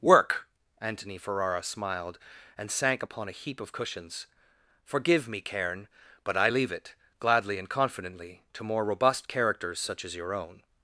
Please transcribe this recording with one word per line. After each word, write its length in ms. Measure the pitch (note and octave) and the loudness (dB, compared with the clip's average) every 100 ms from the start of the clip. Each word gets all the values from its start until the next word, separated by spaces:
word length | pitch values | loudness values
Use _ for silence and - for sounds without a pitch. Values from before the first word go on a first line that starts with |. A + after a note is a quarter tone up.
"Work!" 460 | C3+ E3+ - - - _ _ _ | 10 10 8 -2 -4 _ _ _
Antony 400 | A2 G#2 F#2+ F#2+ | -6 -6 -10 -10
Ferrara 420 | - G2 F#2+ F2+ | -4 0 0 0
smiled 560 | - - G2+ F2+ F2 E2+ - - - - | -4 -4 -4 -4 -6 -12 -20 -20 -18 -12
and 140 | G#2 | -6
sank 320 | - C3+ C3 | 0 0 0
upon 260 | - - G2+ | -4 -8 -10
a 40 | |
heap 280 | - D3+ C3 | -10 -12 -10
of 140 | G#2 | -10
cushions. 560 | - A#2+ F#2+ E2+ - - _ _ _ _ _ | -6 -6 -8 -10 -14 -14 _ _ _ _ _
"Forgive 440 | - C#3 C#3+ E3 A#2 | -6 -2 2 2 2
me, 140 | G#2 | -10
Cairn, 460 | - G2+ F2+ F#2 G#2 - - - | -6 -4 -4 -4 -14 -20 -20 -10
but 140 | - F#2+ | -2 2
I 120 | G#2+ | 4
leave 260 | B2 B2+ | 4 0
it, 220 | E2+ - - _ _ | -4 -10 -20 _ _
gladly 360 | A#2 A#2 G2+ G2 | 4 4 2 -6
and 120 | F#2+ | -4
confidently, 760 | C3+ C3 - F#2 F2+ F2 F#2 _ | 0 0 0 -10 -12 -16 -18 _
to 100 | - | -10
more 180 | A2 A2 | -4 -2
robust 460 | G#2+ G2 C3 C3 - | 0 4 4 4 -4
characters 500 | C3 A2+ - F2 E2+ | 0 0 0 -4 -6
such 240 | - G2 | -6 -6
as 100 | F2+ | -8
your 200 | F2 F2 | -8 -4
own." 320 | G2 E2 F#2 _ _ | -4 -6 -14 _ _